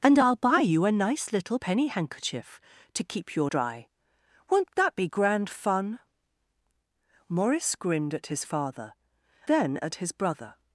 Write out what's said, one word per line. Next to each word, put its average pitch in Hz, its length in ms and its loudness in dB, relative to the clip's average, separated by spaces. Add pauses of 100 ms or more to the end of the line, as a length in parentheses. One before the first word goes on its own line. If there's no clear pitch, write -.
And 285 140 8
I'll 254 180 6
buy 285 260 2
you 170 240 4
a 208 60 4
nice 214 400 -2
little 214 280 -2
penny 254 320 0
handkerchief - 720 -6 (320)
to - 100 -6
keep - 320 -10
your 147 160 0
dry. 120 440 -4 (600)
Won't 381 260 2
that 370 200 0
be 190 140 -2
grand 202 400 0
fun? 202 500 -2 (1300)
Maurice 214 460 0
grinned 156 400 -2
at - 120 -10
his 147 180 -6
father 135 480 -6 (520)
then 208 320 2
at 160 180 -6
his 175 160 -6
brother. 143 440 -4 (180)